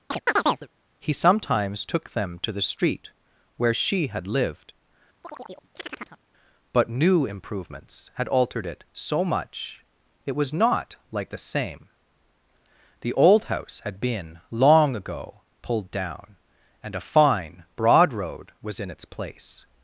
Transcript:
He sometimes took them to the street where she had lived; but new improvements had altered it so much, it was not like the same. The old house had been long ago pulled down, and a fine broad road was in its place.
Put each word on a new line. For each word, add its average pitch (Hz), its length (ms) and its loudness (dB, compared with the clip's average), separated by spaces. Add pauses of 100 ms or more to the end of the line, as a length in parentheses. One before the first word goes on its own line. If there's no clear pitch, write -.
(1000)
He 147 120 0
sometimes 113 720 2
took - 280 -4
them 90 320 -4
to 110 100 -4
the 98 100 -4
street - 500 -2 (440)
where 117 180 2
she 165 340 -2
had 95 200 -6
lived; 107 460 -2 (2000)
but 120 160 2
new 147 380 4
improvements 98 920 -8
had 123 120 -4
altered 123 380 0
it 78 260 -10
so 165 320 -2
much, - 580 -6 (440)
it 139 100 -4
was 143 160 0
not 202 440 0 (140)
like 101 200 -4
the 104 80 -8
same. 90 500 -6 (1120)
The 123 140 -4
old 190 320 6
house - 400 -6
had 101 160 -8
been 85 400 -6 (100)
long 139 460 6
ago 85 460 -8 (180)
pulled 107 300 -4
down, 92 440 -6 (480)
and 107 100 -10
a 92 60 -6
fine 95 640 2 (140)
broad 139 340 6
road 82 400 -6 (100)
was 104 200 -4
in 92 100 -6
its - 140 -10
place. - 600 -6 (180)